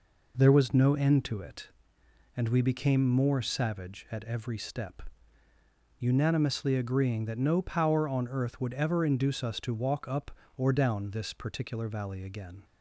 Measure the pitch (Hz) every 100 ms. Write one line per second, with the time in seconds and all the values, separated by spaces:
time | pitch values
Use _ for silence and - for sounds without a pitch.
0 | _ _ _ 123 135 143 131 131 135 143
1 | 139 143 - 104 85 - - _ _ _
2 | _ _ _ - 113 123 127 127 143 135
3 | 131 127 139 139 117 - 117 101 92 98
4 | - 110 110 117 107 110 - - 101 -
5 | - - - _ _ _ _ _ _ _
6 | 120 127 156 165 151 - 139 131 120 131
7 | 131 113 110 113 139 175 180 170 160 156
8 | 151 131 120 135 123 - 127 127 151 170
9 | 160 131 135 135 117 110 - 110 127 143
10 | - 175 - - - - 131 131 131 104
11 | 101 107 104 - 120 - 120 113 113 107
12 | 101 95 95 101 92 95 - _